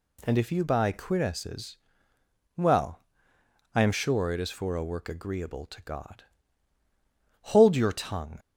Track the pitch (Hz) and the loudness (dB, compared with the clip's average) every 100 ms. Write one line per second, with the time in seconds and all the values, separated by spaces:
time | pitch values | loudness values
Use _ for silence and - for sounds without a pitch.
0 | _ _ - 117 117 175 165 123 107 - | _ _ 0 0 0 -4 0 0 0 -2
1 | - 185 131 85 - - - - _ _ | -4 -2 -2 -4 -10 -12 -14 -18 _ _
2 | _ _ _ _ _ - 175 117 71 - | _ _ _ _ _ -2 2 2 0 -12
3 | _ _ _ _ _ _ _ 117 107 101 | _ _ _ _ _ _ _ 2 2 2
4 | - 123 87 87 90 - 95 85 82 85 | 0 0 0 -2 -4 -6 -4 -4 -4 -6
5 | - 82 98 95 82 67 76 - - 73 | -8 -10 -6 -6 -6 -10 -12 -16 -10 -10
6 | - - - _ _ _ _ _ _ _ | -10 -20 -20 _ _ _ _ _ _ _
7 | _ _ _ _ - 208 220 147 110 - | _ _ _ _ 2 8 8 8 2 0
8 | - 92 76 85 _ | -6 -6 -6 -14 _